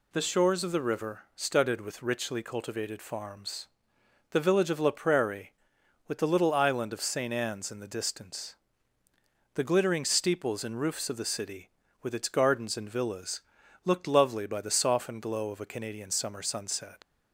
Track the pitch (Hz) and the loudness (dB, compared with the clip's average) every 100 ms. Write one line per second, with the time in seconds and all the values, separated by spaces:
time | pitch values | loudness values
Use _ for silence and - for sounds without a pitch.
0 | _ 160 - 180 180 185 180 170 123 110 | _ -4 0 4 4 4 0 0 0 0
1 | 110 104 - - - 147 131 110 104 - | -4 -10 -16 -8 2 4 4 0 -4 -6
2 | 123 123 - 120 - 120 113 110 107 107 | -2 -2 -2 -6 -4 -6 -4 -6 -6 -8
3 | - 110 104 101 101 - - _ _ _ | -8 -8 -8 -12 -10 -12 -14 _ _ _
4 | _ _ _ 160 160 196 170 156 151 - | _ _ _ 2 4 4 4 2 2 2
5 | 165 143 110 101 95 _ _ _ _ _ | 4 4 4 -2 -12 _ _ _ _ _
6 | - 147 156 175 165 147 139 127 110 107 | -10 -2 2 4 4 6 4 4 -2 -4
7 | - 143 123 120 117 101 92 104 101 113 | -4 -2 -2 0 0 -2 -10 -10 -8 -4
8 | - - 98 - - - _ _ _ _ | -4 -6 -12 -12 -12 -16 _ _ _ _
9 | _ _ _ _ _ - 131 180 190 170 | _ _ _ _ _ -4 2 2 4 0
10 | 139 - 180 175 131 104 117 117 151 - | 0 0 0 0 -2 -2 -4 -4 -4 -4
11 | - 120 110 - 101 95 - _ _ _ | -6 -4 -4 -4 -6 -10 -16 _ _ _
12 | 123 117 - - 135 123 110 - 107 120 | -8 -4 -2 4 4 4 -2 -8 -4 -2
13 | 120 92 92 - _ _ _ - 180 180 | -2 -4 -8 -10 _ _ _ -6 0 0
14 | - 143 135 110 101 104 104 - 131 123 | 6 6 6 2 -4 -4 0 2 4 2
15 | - 113 113 110 104 101 101 120 110 107 | 0 -8 -4 -2 -4 -6 -8 -8 -8 -8
16 | 98 - 107 101 - 110 101 - 101 - | -4 -2 -2 -6 -6 -6 -6 -6 -8 -18
17 | - _ _ | -20 _ _